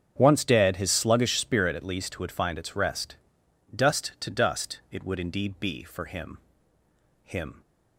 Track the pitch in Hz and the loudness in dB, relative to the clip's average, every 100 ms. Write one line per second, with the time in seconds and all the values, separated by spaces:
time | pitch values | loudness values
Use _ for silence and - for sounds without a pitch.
0 | _ - 127 147 - 117 95 92 95 - | _ 6 6 6 4 6 6 2 0 0
1 | 113 120 120 - - 117 90 78 92 92 | 4 4 2 -2 0 2 2 -2 -6 -6
2 | - - 87 - 90 82 - 101 92 - | -6 -8 -8 -4 -4 -4 -8 -2 -2 -2
3 | - - _ _ _ _ _ 104 135 - | -12 -14 _ _ _ _ _ 0 2 2
4 | - - - 120 107 - - - _ - | -8 -10 -8 0 0 0 -10 -12 _ -10
5 | 95 92 87 98 101 98 101 67 - - | -6 -6 -4 -4 -6 -4 -6 -6 -12 -12
6 | 82 90 76 - _ _ _ _ _ _ | -10 -10 -12 -16 _ _ _ _ _ _
7 | _ _ _ 98 73 - _ _ _ | _ _ _ -8 -8 -12 _ _ _